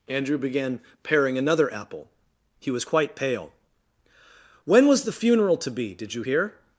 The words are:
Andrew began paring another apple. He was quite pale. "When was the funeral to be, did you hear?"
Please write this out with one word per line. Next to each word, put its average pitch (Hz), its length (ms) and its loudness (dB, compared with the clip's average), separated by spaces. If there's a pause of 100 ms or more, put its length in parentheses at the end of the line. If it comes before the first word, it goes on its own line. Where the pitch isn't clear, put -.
Andrew 139 300 -2
began 131 420 -4 (240)
paring 135 340 0
another 147 360 0
apple. 101 360 -14 (500)
He - 120 -6
was 123 140 -4
quite 156 320 0
pale. 113 380 -6 (1120)
"When 240 220 6
was 277 180 4
the 220 80 -4
funeral 220 460 2
to 135 120 -6
be, 107 240 -6
did 101 200 -12
you 117 80 -6
hear?" 151 340 -2 (240)